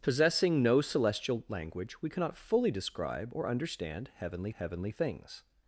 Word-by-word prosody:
Possessing 160 +2 +5
no 120 +4 +7
celestial 115 -2 +1
language, 90 -3 -8
we 160 - -3
cannot 165 -1 -2
fully 225 -1 +2
describe 110 - -4
or - - -3
understand 120 - -4
heavenly 90 +4 -6
heavenly 85 +2 -5
things. 105 - -5
120 Hz, 140 wpm, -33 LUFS, -, -, no